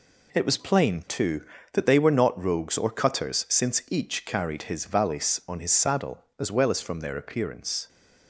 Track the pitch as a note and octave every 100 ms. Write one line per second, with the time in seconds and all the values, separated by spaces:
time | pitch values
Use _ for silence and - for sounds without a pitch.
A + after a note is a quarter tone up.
0 | _ _ _ E3+ - - - F#3+ C#3 E2+
1 | - - G2 D2+ - - - - G#2+ C#3+
2 | D#3 C#3 B2 - F#2 E2+ D#2+ - A2 -
3 | - - C2+ - - - B2 - - F3
4 | A2+ - - G#2+ E2+ D2+ - E2 - G2+
5 | G#2 D2 - - - F2 E2+ - C#3 C#3
6 | C2+ - _ - - G#2+ C3 F#2 - E2+
7 | D2+ C#2 - A#2+ F#2 A#1+ - - - _
8 | _ _